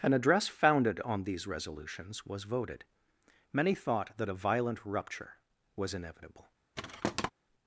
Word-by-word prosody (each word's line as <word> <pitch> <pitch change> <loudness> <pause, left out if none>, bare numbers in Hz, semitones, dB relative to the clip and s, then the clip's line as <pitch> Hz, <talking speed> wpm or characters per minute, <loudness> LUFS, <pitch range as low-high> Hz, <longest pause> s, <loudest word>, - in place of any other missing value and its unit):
An 135 - +6
address 150 - +6
founded 145 -9 +5
on 105 -5 -2
these 95 -5 -4
resolutions 80 +7 -7
was 100 +1 -7
voted; 120 +1 -4 0.7
many 150 +8 +4
thought 120 -9 -2
that 110 -2 -2
a 95 -1 -6
violent 115 +3 +1
rupture 100 -2 -5 0.4
was 100 -1 -3
inevitable. 80 -3 -12
105 Hz, 125 wpm, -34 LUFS, 95-125 Hz, 0.7 s, An